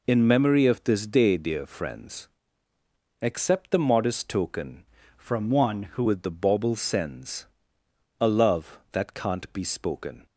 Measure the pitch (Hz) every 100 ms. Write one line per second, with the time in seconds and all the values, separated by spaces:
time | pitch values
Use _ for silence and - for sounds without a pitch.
0 | - 123 117 123 143 143 131 117 - 104
1 | 107 127 110 90 80 76 69 - 73 55
2 | 57 - - _ _ _ _ _ _ _
3 | _ _ 117 - - 185 _ 185 143 113
4 | 117 - - 104 85 - 69 64 _ _
5 | _ _ - 120 107 139 123 104 95 -
6 | 120 98 92 85 98 101 113 113 - 104
7 | 78 64 65 - - _ _ _ _ _
8 | _ _ 113 107 113 85 78 - _ 92
9 | 101 - 101 92 - - 90 - 90 73
10 | 73 62 _